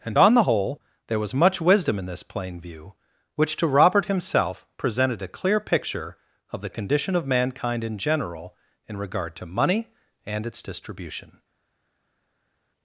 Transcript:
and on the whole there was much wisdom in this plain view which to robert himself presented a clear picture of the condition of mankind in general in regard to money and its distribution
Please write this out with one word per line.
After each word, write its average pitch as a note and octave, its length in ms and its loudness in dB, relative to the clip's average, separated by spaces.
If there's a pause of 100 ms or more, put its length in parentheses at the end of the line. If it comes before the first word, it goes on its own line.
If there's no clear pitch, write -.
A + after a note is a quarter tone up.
and A2+ 160 2
on G3 180 8
the A#3+ 100 6
whole A#2 360 2 (260)
there A2 120 0
was G#2+ 160 -2
much E3+ 260 4
wisdom E3 380 2
in F#2 80 -6
this F2+ 160 -6
plain F#2 380 -8
view E2 340 -14 (400)
which D3+ 220 0
to E3 100 0
robert E3 380 4
himself A#2 640 0 (100)
presented B2 440 0
a F#2+ 60 -6
clear G3+ 320 -2
picture F#2+ 600 -2 (340)
of F#2+ 100 -6
the G2 80 -6
condition C#3+ 460 -2
of D#3+ 120 0
mankind B2 560 -2
in A2+ 140 -4
general F#2 580 -4 (320)
in G#2 100 -8
regard F#2 400 -4
to - 80 -8
money C#3+ 480 -2 (320)
and G#2+ 200 -4
its A#2 160 -6
distribution - 760 -10 (1500)